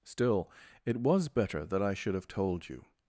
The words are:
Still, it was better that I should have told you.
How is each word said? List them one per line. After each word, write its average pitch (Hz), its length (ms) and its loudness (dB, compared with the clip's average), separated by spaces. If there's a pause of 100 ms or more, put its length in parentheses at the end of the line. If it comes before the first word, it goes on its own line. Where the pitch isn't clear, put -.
Still, 113 480 0 (340)
it 120 120 0
was 151 320 2
better 87 360 0
that 95 160 0
I 101 120 2
should 95 220 -2
have 92 140 -4
told 92 400 -2
you. 64 180 -14 (220)